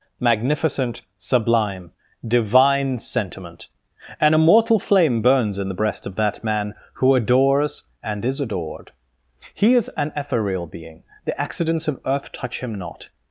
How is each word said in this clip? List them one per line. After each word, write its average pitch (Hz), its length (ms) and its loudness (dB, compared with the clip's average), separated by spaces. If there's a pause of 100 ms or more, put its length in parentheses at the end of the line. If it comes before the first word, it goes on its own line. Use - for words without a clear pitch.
(180)
Magnificent, 123 840 0 (140)
sublime, 107 720 0 (360)
divine 127 720 2
sentiment! 92 680 -4 (520)
An 151 140 4
immortal 196 460 6
flame 156 420 2
burns 110 380 2
in 98 100 -2
the 95 60 -4
breast 104 320 -2
of 98 80 -8
that 107 280 -2
man 107 300 -2 (200)
who 131 200 2
adores 135 720 2 (200)
and 104 220 -4
is 135 160 -2
adored. 87 500 -6 (600)
He 233 220 2
is 240 140 0
an 147 260 -4
ethereal 104 500 -2
being. 82 380 -14 (220)
The - 140 -4
accidents 160 480 -2
of 135 180 -4
earth 135 260 -2
touch - 300 -8
him 117 120 -6
not. 92 360 -8 (220)